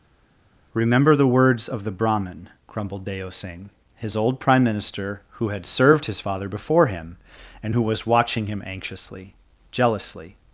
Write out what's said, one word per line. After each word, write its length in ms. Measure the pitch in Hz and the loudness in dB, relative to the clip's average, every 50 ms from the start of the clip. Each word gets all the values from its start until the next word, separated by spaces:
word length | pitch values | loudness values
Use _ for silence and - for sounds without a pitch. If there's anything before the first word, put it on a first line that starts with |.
| _ _ _ _ _ _ _ _ _ _ _ _ _ _ _ | _ _ _ _ _ _ _ _ _ _ _ _ _ _ _
"Remember 440 | 113 113 117 120 127 143 151 151 | 0 2 4 4 6 6 6 6
the 100 | 139 139 | 6 6
words 400 | 131 120 127 131 131 127 113 - | 4 6 6 6 6 4 2 -2
of 160 | - - 110 101 | -6 -6 -6 -6
the 80 | 110 | -6
Brahmin," 560 | 98 90 113 110 110 104 95 90 87 82 92 - - _ _ | -4 -2 0 0 0 0 -2 -6 -10 -14 -18 -20 -20 _ _
grumbled 380 | - - 110 104 95 98 98 | -12 -8 -8 -8 -6 -8 -8
Deo 300 | 95 101 98 95 95 90 | -8 -8 -8 -8 -10 -10
Singh, 400 | - - - 92 85 85 98 101 _ _ _ _ _ | -10 -12 -12 -12 -12 -14 -16 -18 _ _ _ _ _
his 180 | _ - 107 101 | _ -8 -6 -2
old 240 | 110 107 123 131 - | 0 0 0 -2 0
prime 240 | - 143 131 131 127 | 2 4 4 6 4
minister 600 | 113 107 104 98 - - - 98 98 101 - _ _ - - | 4 2 -2 -6 -6 -8 -6 -6 -6 -8 -10 _ _ -6 -4
who 80 | 117 | -4
had 180 | 101 104 98 90 | -4 -4 -6 -6
served 400 | - - - 127 139 156 147 147 | -6 0 4 6 6 6 4 2
his 140 | - 104 | -6 -8
father 320 | - - 101 98 92 98 98 | -6 -6 -6 -4 -4 -6 -8
before 380 | 101 104 - - 156 170 160 | -8 -10 -4 0 4 4 4
him 300 | 113 98 85 80 82 85 _ _ _ - - - - - - | 2 0 -8 -10 -12 -16 _ _ _ -20 -20 -20 -20 -20 -10
and 140 | - 107 110 | -6 -2 -2
who 80 | 120 | 0
was 240 | 113 110 110 107 - | 0 0 -2 -4 0
watching 400 | 113 117 120 120 - - 117 107 | 2 2 2 2 2 -2 -4 -4
him 160 | 98 107 98 - | -4 -6 -8 -10
anxiously, 680 | 95 95 95 - - 95 - - - 101 95 95 101 _ _ _ _ _ _ _ _ | -10 -12 -12 -12 -14 -14 -14 -14 -14 -14 -16 -16 -18 _ _ _ _ _ _ _ _
jealously. 680 | - - 123 120 110 98 - - - 85 82 90 104 _ _ _ | -2 0 0 2 0 -2 -6 -10 -12 -14 -16 -16 -20 _ _ _